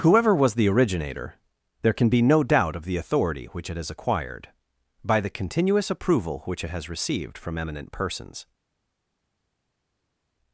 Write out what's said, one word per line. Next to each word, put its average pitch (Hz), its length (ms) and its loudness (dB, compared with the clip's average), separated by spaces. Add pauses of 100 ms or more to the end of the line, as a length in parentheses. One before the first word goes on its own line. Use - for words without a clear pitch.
Whoever 214 320 6
was 135 220 4
the 110 120 4
originator, 92 680 0 (480)
there 110 100 4
can 120 160 2
be 117 140 4
no 147 200 6
doubt 113 320 2
of 85 100 -10
the 90 120 -2
authority 82 540 -2
which 85 180 -8
it 82 80 -6
has 85 140 -8
acquired 71 560 -6 (560)
by 107 180 2
the 101 80 -6
continuous 190 640 -2
approval 90 540 -2
which 90 180 -6
it 80 80 -8
has 80 180 -8
received 85 480 -6
from 82 220 -6
eminent 76 320 -8
persons. 55 560 -8 (2000)